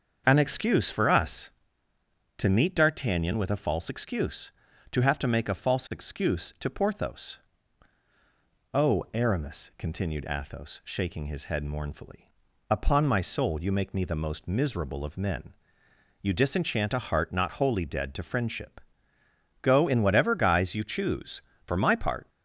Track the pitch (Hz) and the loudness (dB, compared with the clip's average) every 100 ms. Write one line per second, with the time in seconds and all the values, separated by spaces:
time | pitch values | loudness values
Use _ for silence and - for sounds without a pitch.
0 | _ _ - 143 143 - 220 185 - - | _ _ 4 4 4 0 2 2 2 2
1 | 113 170 82 - - _ _ _ _ _ | 2 4 2 -4 -8 _ _ _ _ _
2 | _ _ _ - 101 98 175 160 156 156 | _ _ _ -2 2 4 2 2 2 2
3 | 127 87 82 110 92 101 - 78 - - | -2 0 0 0 -2 -2 -2 -4 -4 -6
4 | - 240 120 - - _ _ _ - - | -6 -2 -4 -4 -10 _ _ _ -4 0
5 | 127 151 127 113 113 95 131 127 - - | 2 2 0 0 0 -2 0 0 -2 -4
6 | - - 190 90 - - - - 202 202 | -6 -2 -2 0 -4 -6 -6 -2 -2 -2
7 | 64 - - - _ _ _ _ _ _ | -8 -6 -12 -14 _ _ _ _ _ _
8 | _ _ _ _ _ _ _ 135 151 98 | _ _ _ _ _ _ _ 0 2 2
9 | - 110 120 90 71 - - - 85 - | -2 -2 0 0 -4 -8 -10 -6 -6 -2
10 | 90 76 - 71 69 71 76 - - - | -2 -2 -4 -6 -6 -12 -12 -14 -8 -4
11 | 87 85 73 71 - 76 73 73 73 - | -4 -4 -6 -6 -4 -4 -2 -4 -6 -8
12 | - - _ _ _ _ _ 107 - 143 | -16 -18 _ _ _ _ _ 2 4 6
13 | 151 104 90 - 120 78 92 98 95 95 | 4 2 2 0 0 0 0 0 0 -2
14 | 90 80 78 78 - 104 147 90 71 69 | -2 -2 -2 -4 -2 -2 0 -2 -4 -4
15 | 73 95 101 69 - - _ _ _ _ | -6 -4 -4 -4 -8 -20 _ _ _ _
16 | _ _ 101 87 139 190 170 113 104 127 | _ _ -2 2 2 2 -2 -2 -2 -2
17 | - 78 - 92 90 - 139 104 73 71 | 0 0 0 -2 -2 0 0 0 -2 -4
18 | 69 - - 127 117 - - - - _ | -4 -8 -4 -2 -2 -6 -12 -18 -20 _
19 | _ _ _ _ _ _ 131 135 160 123 | _ _ _ _ _ _ 4 4 6 4
20 | 98 104 196 220 101 87 92 107 107 - | 6 4 4 2 4 4 2 -2 -4 -2
21 | 196 69 - - _ _ - 90 127 214 | -2 -2 -6 -12 _ _ -4 0 2 2
22 | 82 60 - _ | -2 -4 -10 _